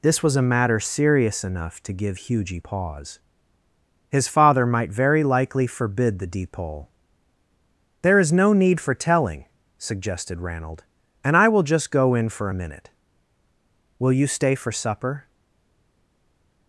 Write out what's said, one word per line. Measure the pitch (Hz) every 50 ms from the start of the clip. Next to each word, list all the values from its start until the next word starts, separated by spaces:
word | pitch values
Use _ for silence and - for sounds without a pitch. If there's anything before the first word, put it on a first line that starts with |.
This | - 156 160 - -
was | 156 135
a | 139
matter | 127 123 123 120 123 120 113 107
serious | - - - - 147 147 147 139 120 107 - - -
enough | 95 92 87 82 82 - - _
to | - 98
give | 92 104 101 92
Hughie | - - - 120 110 98 90 92 85
pause. | - - 104 98 92 82 76 73 73 - - _ _ _ _ _ _ _ _ _ _ _ _ _ _ _ _ _ _ _
His | - 139 131
father | - - 156 151 151 139 131 123
might | 120 120 117 117 76
very | 98 110 131 139 151 156
likely | 151 139 127 127 131 - - 135 131
forbid | 120 - - 120 104 98 110 123 117 101 87
the | 98
Deepole. | 87 87 98 92 - - - 90 80 78 73 65 _ _ _ _ _ _ _ _ _ _ _ _ _ _ _ _ _ _ _ _ _ _ _
"There | - 180 196 202
is | 180 147
no | 165 180 196 208
need | 214 196 185 185 185 165
for | - 147 127
telling," | _ - 165 170 170 143 92 78 69 69 _ _ _ _ _ _ _
suggested | - - 110 95 92 101 90 87 - - 90 85
Ranald. | 87 87 85 82 80 78 80 - _ _ _ _ _ _ _ _ -
"And | 135 156
I | 175 208 226
will | 220 208
just | 165 139 160 156 - -
go | - 139 131 131 123
in | 117 113 110
for | - - 104 98
a | 95
minute." | 92 87 80 71 - _ - _ _ _ _ _ _ _ _ _ _ _ _ _ _ _ _ _ _ _ _ _
"Will | _ 127 131
you | 131 135 143
stay | 135 - - 151 135 135
for | - - 120
supper?" | 110 - - 113 104 _ - 127 143 143 _ _ _ _ _ _ _ _ _ _ _ _ _ _ _ _ _ _ _ _ _ _ _ _ _ _ _ _ _